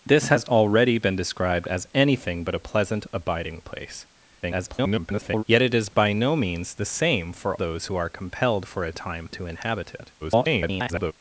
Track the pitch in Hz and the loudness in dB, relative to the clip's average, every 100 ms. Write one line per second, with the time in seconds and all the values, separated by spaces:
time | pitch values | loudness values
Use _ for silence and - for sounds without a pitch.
0 | - 151 139 135 - 117 107 107 123 117 | 6 4 6 2 6 6 6 6 6 4
1 | 98 95 87 - 90 87 90 90 - 135 | 2 0 -4 0 2 2 0 -4 -2 2
2 | 143 127 - 87 82 85 - 110 98 107 | 4 2 -2 -4 -4 -4 -2 0 0 -2
3 | - 98 92 85 80 80 - - 71 - | -4 -6 -4 -4 -4 -10 -12 -14 -12 -16
4 | - _ _ - 87 90 87 - 143 107 | -18 _ _ -8 -4 -4 -4 -2 0 0
5 | 82 101 - 107 107 117 127 117 101 - | -2 -6 -2 -2 4 4 6 2 2 2
6 | 104 104 123 160 95 85 90 - 104 - | 4 2 2 2 0 -2 -6 -6 -6 0
7 | 165 131 85 85 101 - 87 82 - 92 | 0 0 -2 -6 -6 -2 -4 -4 -4 -4
8 | 85 - 92 - 127 104 85 - 82 - | -4 -6 -12 -2 0 0 -4 -6 -6 -6
9 | 92 82 80 - 87 85 113 110 85 - | -8 -8 -10 -10 -10 -6 -4 -4 -6 -12
10 | - _ 78 113 143 123 - 95 - 85 | -16 _ 0 0 2 0 0 -2 -4 -2
11 | 85 - | -4 -4